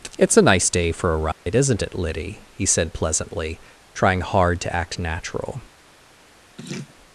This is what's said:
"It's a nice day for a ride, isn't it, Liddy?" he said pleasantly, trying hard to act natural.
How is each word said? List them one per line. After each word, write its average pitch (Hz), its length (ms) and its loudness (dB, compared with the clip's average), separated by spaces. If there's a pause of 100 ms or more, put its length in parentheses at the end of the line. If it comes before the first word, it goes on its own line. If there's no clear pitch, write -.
(180)
"It's 190 200 4
a 226 40 10
nice 104 300 4
day 85 200 0
for 82 220 0
a 78 40 0
ride, 78 360 -4
isn't 131 300 2
it, - 120 -6
Liddy?" 80 600 -6
he 101 100 -4
said 87 300 0
pleasantly, 80 640 -4 (320)
trying 92 300 2
hard 87 400 2
to - 120 -6
act 85 240 -4
natural. - 640 -8 (1500)